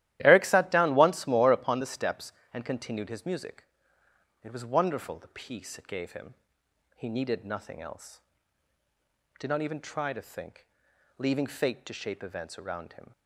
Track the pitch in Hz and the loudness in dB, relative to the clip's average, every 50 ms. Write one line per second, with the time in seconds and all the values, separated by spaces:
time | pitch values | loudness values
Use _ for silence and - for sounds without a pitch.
0 | _ _ _ _ - 139 170 190 190 - - 190 180 - - 170 175 156 135 135 | _ _ _ _ 10 10 10 10 8 6 4 4 4 4 4 4 4 6 8 8
1 | 151 175 180 - - 143 127 113 120 131 127 - - - 123 127 135 - - - | 8 6 6 -2 -4 0 4 6 6 6 6 4 2 -2 -2 -2 -2 -6 -6 -4
2 | - 90 - - - - _ _ _ _ - 123 117 - 131 117 - - 117 107 | -2 -4 -2 -4 -12 -18 _ _ _ _ -12 -10 -6 -6 -8 -8 -6 -8 -6 -6
3 | 104 95 117 104 - 175 185 139 - - - - _ _ _ _ _ _ _ _ | -6 -6 -10 -10 -6 -6 -6 -6 -8 -12 -14 -16 _ _ _ _ _ _ _ _
4 | _ _ _ _ _ _ _ _ - 110 117 123 120 117 127 156 180 185 151 120 | _ _ _ _ _ _ _ _ -18 -12 -12 -12 -8 0 0 2 2 2 -2 -4
5 | - - 82 85 - - _ - - - 127 101 - - - - _ - 101 92 | -6 -8 -12 -12 -14 -20 _ -20 -12 -12 -12 -12 -10 -14 -16 -16 _ -8 -8 -8
6 | 87 82 - - - - - _ _ _ _ _ _ _ _ _ _ _ _ _ | -8 -8 -12 -16 -16 -16 -20 _ _ _ _ _ _ _ _ _ _ _ _ _
7 | - 117 110 123 131 127 117 92 95 101 104 95 - - 90 - 82 76 - - | -10 -6 -4 -4 -2 -2 -2 -4 -4 -8 -8 -8 -8 -14 -14 -12 -12 -12 -14 -14
8 | - - - _ _ _ _ _ _ _ _ _ _ _ _ _ _ _ _ _ | -18 -20 -20 _ _ _ _ _ _ _ _ _ _ _ _ _ _ _ _ _
9 | _ _ _ _ _ _ _ _ - 135 147 151 156 147 156 147 - - - 156 | _ _ _ _ _ _ _ _ -6 -4 -2 -2 -2 -4 -6 -8 -10 -10 -8 -6
10 | 147 143 131 110 - - - - 85 82 _ - _ _ _ _ _ _ _ _ | -6 -4 -6 -8 -12 -12 -12 -12 -12 -12 _ -20 _ _ _ _ _ _ _ _
11 | _ _ _ - 131 135 139 139 143 - - - 151 131 113 - _ - 117 - | _ _ _ -4 -2 0 0 0 -2 -4 -2 0 0 0 0 -4 _ -14 -14 -8
12 | - 110 98 - 98 92 87 90 82 82 - - 90 95 87 87 82 87 - - | -8 -8 -8 -8 -10 -10 -8 -10 -10 -10 -12 -12 -10 -8 -8 -8 -10 -14 -18 -20
13 | - - - _ _ | -20 -20 -20 _ _